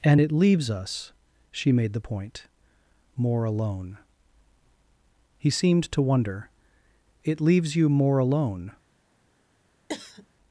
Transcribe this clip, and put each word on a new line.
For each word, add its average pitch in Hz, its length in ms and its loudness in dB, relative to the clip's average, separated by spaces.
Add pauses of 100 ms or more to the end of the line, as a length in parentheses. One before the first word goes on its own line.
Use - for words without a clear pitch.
And 147 180 6
it 151 120 2
leaves 165 380 2
us" - 420 -10 (400)
she - 200 0
made 113 220 2
the 113 60 -4
point 104 480 -10 (720)
"more 120 280 -2
alone." 104 540 -4 (1400)
He 147 120 0
seemed 175 420 0
to 147 100 0
wonder. 117 480 -2 (720)
"It 156 160 -4
leaves 160 360 2
you 160 140 2
more 139 280 2
alone." 127 540 -2 (1800)